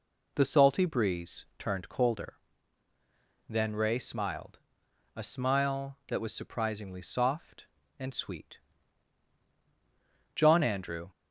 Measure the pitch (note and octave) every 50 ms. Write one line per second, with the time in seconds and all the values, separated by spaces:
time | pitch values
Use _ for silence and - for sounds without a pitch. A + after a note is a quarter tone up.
0 | _ _ _ _ _ _ _ - C3+ - - D3+ C#3 C#3 - - F#3 E3 - C3
1 | A2 G2 F2+ F2 E2+ - - - - _ _ _ - A2+ G2 F#2 - - - -
2 | B2 A#2+ A2+ - D#2+ - - _ _ _ _ _ _ _ _ _ _ _ _ _
3 | _ _ _ _ _ _ _ _ _ - A2 A2 A2 A2 G#2+ G#2+ G#2+ G#2+ A#2 B2
4 | - - - A2+ G#2 F#2+ D#2 D#2 E2 - - _ _ _ _ _ _ _ _ _
5 | _ _ _ A2+ G#2+ - - C3 B2+ C3 C3+ C#3 C#3 C#3 C3+ C#3 C#3 C#3 C#3 _
6 | _ - B2 G2+ A2+ A2 - - A#2 _ - A#2+ A2+ A2 A2 G#2 G#2+ F#2+ F#2 F#2
7 | - - - B2 B2 B2+ D3 E3 - - - - - _ _ _ _ _ _ -
8 | C3 B2 - - - - F#2 - - _ - - _ _ _ _ _ _ _ _
9 | _ _ _ _ _ _ _ _ _ _ _ _ _ _ _ _ _ _ _ _
10 | _ _ _ _ _ _ _ - D#3 D3+ D#3+ E3+ D3+ A#2 G#2 F#2+ F2+ - E2+ E2
11 | E2+ F#2 _ _ _ _